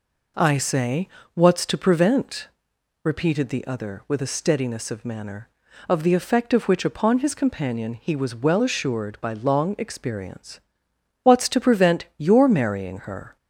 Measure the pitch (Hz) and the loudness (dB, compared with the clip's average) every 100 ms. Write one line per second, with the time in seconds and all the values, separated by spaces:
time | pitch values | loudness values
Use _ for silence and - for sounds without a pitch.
0 | _ _ _ - 160 139 - 139 123 139 | _ _ _ 0 2 2 0 -2 -2 -4
1 | 196 - _ - 175 175 - 170 190 160 | -6 -12 _ 4 4 4 -4 -2 2 4
2 | 180 262 - - - _ _ _ _ _ | 4 2 -2 -12 -16 _ _ _ _ _
3 | 160 147 165 147 127 131 - 127 107 98 | -4 -2 -2 0 -2 -4 -6 -8 -8 -10
4 | - 143 139 - - 147 127 117 - 110 | -6 -4 -4 -4 0 0 -2 -6 -8 -10
5 | 120 110 104 101 113 _ _ - - 175 | -8 -10 -10 -12 -16 _ _ -18 -4 0
6 | 170 180 - 240 233 233 - 185 156 - | 2 0 2 -2 2 0 2 0 0 0
7 | 214 247 277 - 269 - 135 117 110 117 | 0 2 -2 -2 -2 -2 -4 -4 -6 -6
8 | - 147 135 117 143 185 254 - 143 113 | -4 -4 -4 -2 0 2 0 -2 -4 -4
9 | 104 - 117 107 127 139 165 202 - - | -6 -8 -8 -4 0 0 0 -4 -8 -8
10 | 127 107 92 - - - _ _ _ _ | -8 -6 -10 -14 -20 -20 _ _ _ _
11 | _ _ 254 247 - 254 254 214 175 170 | _ _ 4 4 4 0 2 4 4 4
12 | - _ 151 233 277 175 113 101 95 92 | -4 _ 4 6 6 4 2 -2 -6 -10
13 | - 95 - _ | -10 -12 -12 _